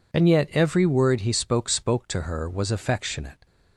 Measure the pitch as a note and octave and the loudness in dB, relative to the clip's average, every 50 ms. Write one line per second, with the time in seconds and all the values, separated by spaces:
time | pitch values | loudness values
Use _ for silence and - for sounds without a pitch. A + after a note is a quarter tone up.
0 | _ _ - D#3 E3+ E3+ E3 D#3 C#3+ - - D3 E3 D#3 - F3+ F#3 F3 C3+ C3 | _ _ 0 4 4 6 6 4 2 0 0 0 0 2 2 2 2 2 2 2
1 | C3 C3 C3 A2+ G2 A#2+ A2+ - - _ A#2+ A#2+ - - - - - A2+ A#2+ A#2+ | 2 2 2 0 0 -2 -2 -2 -2 _ -2 -2 0 -2 -6 -4 0 -2 -2 -2
2 | _ - - F#2+ D#2 E2 E2+ D#2+ D#2+ F2 F#2 F#2+ G2+ G2 A2 - - - G#2 - | _ -6 -6 -6 -4 -4 -6 -4 -6 -6 -4 -4 -2 -2 -4 -4 -2 -4 -4 -4
3 | - - - - D2 C#2 - _ - _ _ _ _ _ _ | -4 -8 -8 -8 -10 -12 -14 _ -20 _ _ _ _ _ _